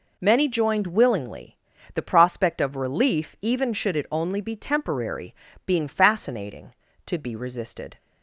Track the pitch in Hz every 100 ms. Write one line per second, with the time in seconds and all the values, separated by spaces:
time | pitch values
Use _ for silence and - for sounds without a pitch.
0 | _ _ 185 247 294 226 220 214 185 180
1 | 247 196 123 73 62 _ _ _ - -
2 | - 175 175 - 180 - 139 139 131 143
3 | 269 160 160 - 220 247 262 214 208 156
4 | - 160 170 202 202 220 - 294 294 135
5 | 113 71 87 _ - - - 175 147 -
6 | 190 214 - 120 101 73 107 _ _ _
7 | - 165 135 110 127 120 113 - 71 -
8 | _ _